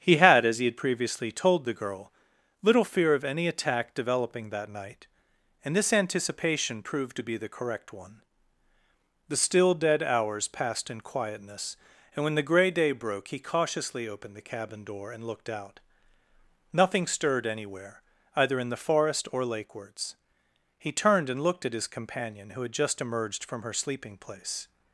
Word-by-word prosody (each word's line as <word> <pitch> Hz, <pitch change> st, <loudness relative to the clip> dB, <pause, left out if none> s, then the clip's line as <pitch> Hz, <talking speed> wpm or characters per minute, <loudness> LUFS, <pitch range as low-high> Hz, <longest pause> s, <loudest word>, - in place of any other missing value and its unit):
He 175 Hz, -, +8 dB
had, 150 Hz, -9 st, +10 dB
as 115 Hz, -1 st, +2 dB
he 125 Hz, -, 0 dB
had 120 Hz, -, 0 dB
previously 120 Hz, -3 st, -2 dB
told 180 Hz, +6 st, +3 dB
the 120 Hz, -, -3 dB
girl, 100 Hz, -2 st, -8 dB, 0.5 s
little 225 Hz, +1 st, +6 dB
fear 165 Hz, -6 st, +4 dB
of 140 Hz, -, 0 dB
any 140 Hz, +5 st, -1 dB
attack 125 Hz, -7 st, -1 dB
developing 120 Hz, -2 st, -2 dB
that 105 Hz, 0 st, -7 dB
night, 100 Hz, -1 st, -14 dB, 0.5 s
and 150 Hz, +6 st, -3 dB
this 210 Hz, +2 st, +4 dB
anticipation 170 Hz, -, +1 dB
proved 135 Hz, -2 st, -5 dB
to -, -, -3 dB
be 115 Hz, -1 st, -5 dB
the 110 Hz, -1 st, -9 dB
correct 120 Hz, -4 st, -7 dB
one. 105 Hz, +1 st, -18 dB, 1.1 s
The -, -, -4 dB
still, 180 Hz, 0 st, +6 dB
dead 160 Hz, -2 st, +3 dB
hours 105 Hz, -7 st, 0 dB
passed -, -, -4 dB
in 115 Hz, -3 st, -10 dB
quietness, 105 Hz, -1 st, -7 dB, 0.4 s
and 145 Hz, -, -1 dB
when 155 Hz, 0 st, 0 dB
the 150 Hz, -, +3 dB
grey 175 Hz, +5 st, +5 dB
day 160 Hz, -5 st, +3 dB
broke, 110 Hz, -6 st, -7 dB
he 140 Hz, -, -7 dB
cautiously 150 Hz, -7 st, -2 dB
opened 100 Hz, 0 st, -13 dB
the 105 Hz, -, -16 dB
cabin 110 Hz, -3 st, -9 dB
door 100 Hz, +1 st, -11 dB
and 115 Hz, -1 st, -12 dB
looked 115 Hz, 0 st, -9 dB
out. 100 Hz, -3 st, -10 dB, 0.9 s
Nothing 185 Hz, +1 st, +4 dB
stirred 125 Hz, -5 st, +1 dB
anywhere, 100 Hz, -2 st, -8 dB, 0.3 s
either 135 Hz, -2 st, +3 dB
in 125 Hz, -1 st, -4 dB
the 120 Hz, -, -4 dB
forest 155 Hz, -1 st, +2 dB
or 130 Hz, 0 st, -1 dB
lakewards. 110 Hz, -4 st, -7 dB, 0.6 s
He 150 Hz, -, -5 dB
turned 200 Hz, -7 st, +4 dB
and 130 Hz, +2 st, -3 dB
looked 180 Hz, -2 st, 0 dB
at 125 Hz, -, -4 dB
his 110 Hz, -, -2 dB
companion 110 Hz, -3 st, -9 dB
who 125 Hz, -, -9 dB
had 120 Hz, -2 st, -6 dB
just 145 Hz, +4 st, 0 dB
emerged 115 Hz, -4 st, -4 dB
from 125 Hz, -3 st, -9 dB
her 115 Hz, -3 st, -7 dB
sleeping 135 Hz, -7 st, -4 dB
place. -, -, -8 dB
120 Hz, 175 wpm, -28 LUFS, 110-155 Hz, 1.1 s, had